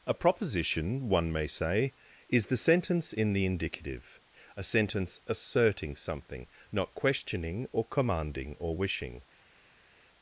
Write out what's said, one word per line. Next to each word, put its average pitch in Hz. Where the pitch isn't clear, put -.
A 117
proposition, 117
one 85
may 78
say, 95
is 117
the 127
sentence 175
in 107
the 98
indicative, 82
a 101
sentence 101
asserting 110
something, 69
not 95
questioning 104
or -
commanding 76
or 82
wishing. 69